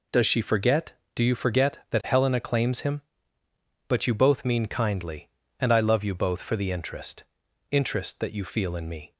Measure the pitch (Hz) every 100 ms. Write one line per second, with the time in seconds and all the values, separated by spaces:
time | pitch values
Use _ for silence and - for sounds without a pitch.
0 | _ 123 113 117 - 107 117 147 - _
1 | _ - 120 123 127 113 139 - _ 110
2 | - 131 135 127 - 117 120 127 143 143
3 | _ _ _ _ _ _ _ _ _ 123
4 | - 107 131 135 127 120 110 - 110 98
5 | 82 78 - _ _ _ 123 117 110 110
6 | 101 90 95 90 - 107 98 90 - 71
7 | - - _ _ _ _ _ 143 135 98
8 | - - 101 101 95 - 92 85 82 82
9 | 78